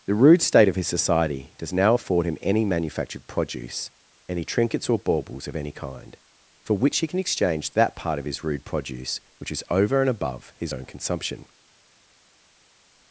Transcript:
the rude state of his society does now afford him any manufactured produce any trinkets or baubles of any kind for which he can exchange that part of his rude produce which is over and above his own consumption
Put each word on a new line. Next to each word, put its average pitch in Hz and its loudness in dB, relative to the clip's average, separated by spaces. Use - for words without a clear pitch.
the 101 2
rude 151 10
state 113 6
of 90 2
his 92 -2
society 78 0
does 80 -8
now 95 4
afford 90 0
him 80 -2
any 107 2
manufactured 82 -4
produce 71 -6
any 87 -4
trinkets 117 0
or 113 2
baubles 73 -2
of 73 -8
any 73 -6
kind 65 -12
for 104 0
which 127 0
he 165 0
can 180 -4
exchange 87 -2
that - 2
part 76 -4
of 69 -6
his 69 -6
rude 73 -2
produce 67 -6
which - -10
is 76 -6
over 107 4
and 135 2
above 71 -6
his 76 -6
own 65 -8
consumption - -6